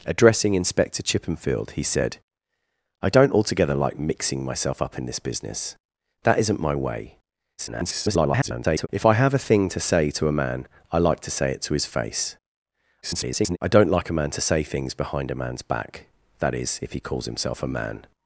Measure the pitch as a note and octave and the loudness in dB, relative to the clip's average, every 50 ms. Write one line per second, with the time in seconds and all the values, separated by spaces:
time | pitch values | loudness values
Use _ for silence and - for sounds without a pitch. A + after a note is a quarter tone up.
0 | - - E2 - A#2+ A2+ G#2+ - - G#2 G2 F#2 F2+ - - - E2+ - - - | -4 -4 4 8 8 8 8 6 2 2 2 2 0 0 2 0 0 0 -2 -6
1 | - - - F#2+ - - E2 - - C#2+ B1+ G#1+ A1 - - - - - - C#2+ | -4 -2 -2 -2 -2 -2 -6 -2 -2 -2 -2 -2 -4 -6 -6 -6 -4 -2 0 0
2 | B1+ A#1 - - _ _ _ _ _ _ _ _ _ _ _ _ _ _ _ _ | 0 0 -4 -8 _ _ _ _ _ _ _ _ _ _ _ _ _ _ _ _
3 | - F#2+ - C3 C3+ C#3 - G#2 G#2+ - - E2+ F2 C#2+ C#2 C#2 C#2 B1+ - - | -2 4 6 6 6 8 6 2 2 2 2 2 2 2 2 0 0 -2 -2 -2
4 | D2 D#2 - - - - C#2 C2+ C2+ C2 B1 - - C#2 C2 - C2+ C2 - - | -4 -4 -2 -2 -4 -4 -4 -4 -4 -4 -6 -4 -4 -4 -2 -2 -4 -4 -4 -8
5 | B1+ B1 B1 - _ B1+ A#1 - - G#1 G#1 - - - - _ _ _ _ _ | -8 -6 -8 -6 _ -6 -8 -6 -8 -8 -8 -8 -10 -10 -12 _ _ _ _ _
6 | _ _ _ _ _ A#2 A2+ B2+ A2 G#2 - - - D#2 D2 C#2+ C2+ B1+ A1+ A1 | _ _ _ _ _ 2 4 4 2 0 0 0 0 -2 -2 0 -2 -4 -6 -8
7 | G#1+ A#1+ - _ _ _ _ _ _ _ _ - - - - A1 - - - - | -10 -14 -18 _ _ _ _ _ _ _ _ -14 -12 -10 -6 -6 -6 -6 -6 -4
8 | - G#2+ - F2 D2+ C#2 C#2+ - - - B1 A#1+ B1 F2 D#2+ D2+ - - - - | -4 0 2 2 2 4 2 0 0 -2 -4 -2 0 0 0 0 -2 -4 -4 2
9 | - A2 A2 A2 C3+ C3+ C3+ C3 - - A#2 G2+ G2 F2 - F2 - - F#2+ E2+ | 4 4 4 6 4 4 2 0 2 4 4 4 4 0 -2 -4 -2 2 2 2
10 | D#2 D2+ - - D#2 D2+ D2+ D2 C2+ B1 B1 B1+ B1+ - _ - _ _ - E2+ | 2 2 0 0 0 0 0 0 -2 -2 -4 -6 -8 -12 _ -20 _ _ 0 2
11 | F2 E2 D2 - - - - - C#2 C2+ C2 - - - D2+ C#2+ - - - - | 4 4 2 0 -4 -8 -4 -2 -2 -2 -2 -4 -4 -2 -2 -2 -2 -2 -4 -4
12 | A1+ A1 - - - - - _ _ _ _ _ _ _ _ _ _ _ _ _ | -4 -4 -6 -6 -6 -6 -10 _ _ _ _ _ _ _ _ _ _ _ _ _
13 | - - - - - B1+ - - G#2+ F#2 F2 - - F2+ - G#2 G#2 E2 F2 F2 | -8 -8 -6 -6 -4 -6 -2 -2 0 -2 0 -2 0 4 6 6 6 6 4 2
14 | - - E2+ D#2 D2 D2 - - - - F2 D#2+ D2+ - - C#2 C2+ C2 - - | 2 0 -2 0 0 -2 -2 -4 0 0 0 0 0 -2 -4 -4 -4 -4 -4 -6
15 | C#2+ - - C#2+ C2+ B1+ B1+ B1+ B1+ B1 B1 B1 - _ B1 A1+ - - - - | -6 -4 -4 -4 -4 -4 -4 -6 -6 -6 -8 -10 -6 _ -6 -6 -6 -10 -14 -20
16 | - _ _ _ _ _ _ _ D#2+ C#2 B1 B1 B1+ - - - - - - C#2+ | -20 _ _ _ _ _ _ _ -2 -2 -2 -2 -6 -6 -6 -8 -10 -8 -8 -10
17 | - - C2+ B1+ A1+ A#1 A1+ - - C2 A#1+ - - C2 C2 A#1+ A1 A1 G#1+ G#1 | -6 -6 -6 -6 -6 -6 -8 -6 -4 -6 -4 -4 -6 -4 -4 -4 -6 -6 -8 -12
18 | - _ _ _ _ | -16 _ _ _ _